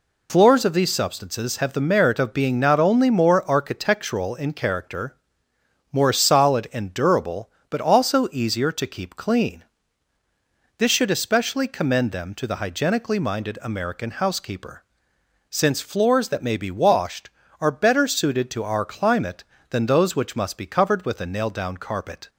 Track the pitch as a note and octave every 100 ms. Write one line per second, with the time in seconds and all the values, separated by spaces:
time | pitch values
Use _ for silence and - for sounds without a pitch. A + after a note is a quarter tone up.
0 | _ _ _ E3+ G#3+ C4 G3 E3 F3+ -
1 | F#2+ - F#2 - A#2+ - C3+ C#3 C#3+ G#3
2 | D3 A#2 B2 C#3 C3+ B2 C#3 D3 E3+ A#3
3 | C4 G#3 E3 F3+ - C#3 C#3 - - G#3
4 | - G#2 F#2 B2 D3 D3 A#2 F2+ - F2+
5 | B2 _ _ _ _ _ _ _ _ C3+
6 | C#3 A#2+ - C#3+ C#3+ B2+ - A#2+ G2 F#2
7 | D#3 D#3 E2+ F2 - _ _ - C#3 G#3+
8 | B3+ C4+ B3+ C3+ A2+ A2+ C#3+ - C3 -
9 | F2+ - - B2 - - _ _ _ _
10 | _ _ _ _ _ _ _ _ A#3+ -
11 | B3 - - A#3 - C4+ C4 - - B2+
12 | A#2+ F#2+ F2 G2+ A2+ F#2 G2+ F2 D3+ A3+
13 | A3+ G#3+ B2+ G#2 G#2 G#2 A#2+ G2+ F2 -
14 | A2+ - F#2+ - - F#2+ - - _ _
15 | _ _ _ _ _ - D3+ C3 - G3
16 | A3 B3+ A#3 C#3+ A#2+ G#2+ G2+ F#2 F#3 C3
17 | F2+ - - _ _ _ D3+ C3+ G#3+ C4
18 | C#4 - D3+ B2+ B2+ A#2 G#2 G#2+ G2+ -
19 | G#3 A#3 F2+ - - _ _ B2 A2+ C#3
20 | F#3 D3 A#2+ A#2 G2 - F#2+ - G3 G#3
21 | C3+ - F2 G2+ A2 G2+ F#2 F2+ - G#2
22 | - - -